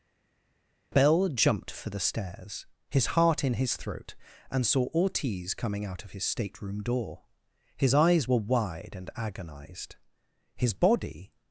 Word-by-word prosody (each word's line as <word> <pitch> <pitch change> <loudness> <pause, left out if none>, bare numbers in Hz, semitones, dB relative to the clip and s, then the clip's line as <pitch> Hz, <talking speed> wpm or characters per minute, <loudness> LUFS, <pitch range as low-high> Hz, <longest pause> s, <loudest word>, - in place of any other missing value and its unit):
Bell 155 +7 +5
jumped 125 - +2
for - - -8
the 100 - -6
stairs, 95 0 -4 0.2
his 135 +4 +1
heart 165 -2 +4
in 130 -3 +1
his 125 -2 0
throat, - - -9 0.4
and 130 -2 0
saw 125 +3 +4
Ortiz 130 - -1
coming 105 -3 -4
out 95 -2 -8
of 100 - -17
his 100 -1 -4
stateroom 105 -1 -4
door. 120 -2 -4 0.5
His 135 0 +3
eyes 160 -3 +5
were 125 -2 +3
wide 105 -8 -2
and 90 -1 -10
agonized. 90 -7 -9 0.6
His 120 -4 +1
body... 180 - +1
115 Hz, 140 wpm, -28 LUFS, 100-135 Hz, 0.6 s, Bell